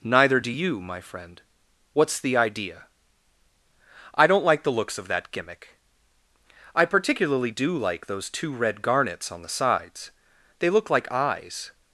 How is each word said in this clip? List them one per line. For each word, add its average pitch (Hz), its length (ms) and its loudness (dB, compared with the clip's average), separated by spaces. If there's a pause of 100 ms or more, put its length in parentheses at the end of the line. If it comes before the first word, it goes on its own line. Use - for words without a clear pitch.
"Neither 131 360 6
do 120 140 -2
you, 143 300 -4
my 90 200 -10
friend. 87 420 -16 (520)
What's 151 260 2
the 127 160 -2
idea? 104 480 -2 (1300)
I 156 120 8
don't 190 180 4
like 156 200 4
the 143 80 2
looks 113 260 -2
of 92 100 -12
that 90 240 -4
gimmick. 87 460 -12 (1000)
I 170 100 6
particularly 170 640 0
do 139 300 -2
like 92 300 -4
those 98 220 -6
two 156 240 -6
red 110 280 0
garnets 120 500 0
on 87 100 -12
the 85 80 -16
sides. 87 600 -2 (480)
They 175 100 0
look 214 200 2
like 135 220 0
eyes." 123 600 -4 (220)